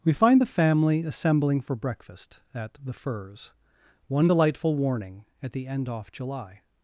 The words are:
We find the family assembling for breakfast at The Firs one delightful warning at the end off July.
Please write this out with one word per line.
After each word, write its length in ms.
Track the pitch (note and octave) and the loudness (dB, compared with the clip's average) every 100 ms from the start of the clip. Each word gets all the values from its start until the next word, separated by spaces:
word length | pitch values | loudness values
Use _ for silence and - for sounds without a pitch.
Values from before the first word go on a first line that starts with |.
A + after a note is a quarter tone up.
We 100 | E3 | 0
find 280 | D3+ A#3 C4 | 2 6 6
the 80 | B3+ | 4
family 560 | - D#3+ D#3 D#3 D#3 | 2 4 4 4 2
assembling 580 | E3 - E3 D3+ C#3+ C#3+ | -2 -2 2 2 2 0
for 140 | B2+ | -2
breakfast 640 | B2 C3+ A2+ - F2+ - - _ | -6 -4 -8 -12 -20 -20 -20 _
at 240 | A#2+ A2 - | -12 -12 -12
The 80 | C3+ | -12
Firs 600 | A#2+ C#3+ A2 F#2+ G#2 - _ _ _ _ _ _ | -8 -8 -8 -10 -18 -20 _ _ _ _ _ _
one 220 | C#3 E3+ | 0 4
delightful 500 | E3+ D#3 C#3+ E3 D3 | 4 2 2 -2 0
warning 480 | C#3 B2 F#2+ F#2+ - _ | -2 -2 -6 -14 -20 _
at 120 | C3 | -10
the 160 | C3+ C3 | -8 -6
end 200 | C3+ B2 | -6 -6
off 220 | A2+ G#2 | -8 -12
July. 520 | - B2+ C3+ G2 F#2 _ _ | -12 -10 -10 -12 -18 _ _